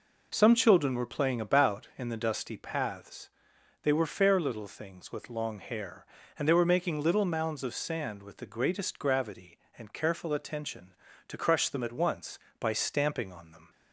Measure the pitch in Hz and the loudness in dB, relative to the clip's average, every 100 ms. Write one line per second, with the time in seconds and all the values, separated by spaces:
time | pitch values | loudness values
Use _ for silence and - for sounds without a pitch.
0 | _ _ _ - 220 233 233 180 143 123 | _ _ _ 6 6 8 8 6 6 -2
1 | 120 - 135 123 107 143 127 104 - - | -4 0 0 0 4 6 6 2 -10 -10
2 | 120 113 113 107 - 107 - 143 123 95 | -6 -2 -2 -2 -6 -10 -6 -4 -4 -6
3 | - - - _ _ _ _ _ 147 151 | -14 -18 -20 _ _ _ _ _ 0 2
4 | 160 - 196 190 147 107 101 - 101 92 | 0 2 4 4 0 -4 -8 -12 -16 -14
5 | - 113 - 113 113 107 - 110 95 82 | -10 -10 -6 -4 -4 -4 -8 -6 -8 -12
6 | _ - - - 151 170 175 180 180 151 | _ -20 -20 -2 2 4 4 2 2 0
7 | 151 202 190 160 160 151 131 - - 165 | 2 2 0 0 -2 -4 -6 -6 -6 -4
8 | 135 101 101 - 107 107 135 - 180 - | -4 -6 -12 -12 -10 -2 -2 -2 -6 -4
9 | 143 131 117 92 90 _ _ - 110 - | 0 0 -2 -10 -16 _ _ -16 -14 -2
10 | 160 165 165 147 - 151 147 90 92 _ | -2 -2 -2 -4 -4 -8 -8 -12 -18 _
11 | - - - 135 - 160 - 139 120 120 | -20 -20 -14 -2 0 2 0 -2 -4 -2
12 | 170 92 - - _ _ 113 110 - - | -2 -2 -10 -16 _ _ -2 -2 -2 0
13 | 147 143 98 87 82 80 - _ _ | 0 -2 -8 -10 -18 -20 -20 _ _